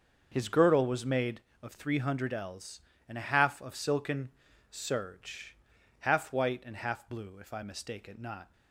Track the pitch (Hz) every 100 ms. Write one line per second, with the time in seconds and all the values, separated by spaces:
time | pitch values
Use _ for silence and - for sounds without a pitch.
0 | _ _ _ 131 110 156 170 147 127 123
1 | 120 131 120 117 _ _ 120 - 147 147
2 | 131 135 127 117 95 92 - - _ _
3 | - 117 113 143 143 - 127 - - 143
4 | 139 139 131 _ _ _ _ - - 127
5 | 95 92 - - - - _ _ _ _
6 | 127 156 - 131 127 123 120 104 117 117
7 | - 117 101 98 101 110 104 92 - 104
8 | - 101 117 101 85 _ _